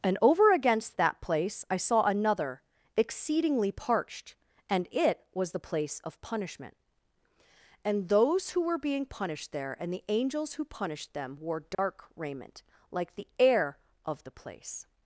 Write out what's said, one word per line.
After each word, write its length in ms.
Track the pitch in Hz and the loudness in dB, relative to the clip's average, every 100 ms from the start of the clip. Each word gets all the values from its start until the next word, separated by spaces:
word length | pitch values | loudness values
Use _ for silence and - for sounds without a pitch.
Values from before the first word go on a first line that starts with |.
And 140 | 190 196 | 0 4
over 300 | 233 330 427 | 4 8 6
against 460 | 359 247 220 - - | 6 4 2 -2 0
that 240 | 160 - | 0 0
place 440 | - 160 185 - - | -2 0 -2 -6 -6
I 80 | 180 | -4
saw 260 | - 226 | 2 2
another, 580 | 208 202 214 202 139 127 _ _ _ - | 2 2 0 0 -4 -8 _ _ _ 0
exceedingly 720 | 226 - - 311 320 269 202 | 0 -2 -2 0 2 2 0
parched, 640 | - - 220 - - - - _ _ - | -2 0 0 0 -14 -18 -20 _ _ -2
and 180 | 190 180 | -2 0
it 300 | 277 311 - _ | 0 2 0 _
was 180 | 185 180 | -4 -4
the 80 | 175 | -4
place 400 | - 160 151 - | -4 -4 -4 -6
of 180 | - - | -12 -12
punishment. 540 | - 220 185 - 127 _ _ _ _ _ _ _ _ _ _ _ | -8 -6 -6 -10 -16 _ _ _ _ _ _ _ _ _ _ _
And 260 | 214 208 175 | -2 -2 4
those 420 | 208 254 370 - | 6 6 2 0
who 100 | 359 | -2
were 160 | 339 339 | 0 -2
being 280 | 294 277 | -2 -2
punished 460 | 269 - 190 151 - | -4 -6 -6 -6 -8
there 240 | 147 135 - | -6 -6 -6
and 120 | 170 | -6
the 120 | 180 - | -6 -2
angels 460 | 214 262 302 302 | 0 0 -2 -6
who 120 | - | -6
punished 480 | 302 - 185 151 - | -10 -6 -6 -6 -8
them 240 | 147 131 143 | -8 -8 -8
wore 200 | 160 160 | -6 -6
dark 460 | 151 185 190 - - | -4 -2 -2 -4 -20
raiment 460 | - 151 139 - - _ _ _ | -8 -8 -8 -12 -18 _ _ _
like 240 | 180 180 | -4 -4
the 120 | - - - | -8 -14 4
air 380 | 254 233 147 - _ _ | 6 6 0 -6 _ _
of 180 | - 147 | -8 -8
the 80 | 131 | -10
place. 540 | - - - - - - _ | -14 -16 -14 -14 -14 -16 _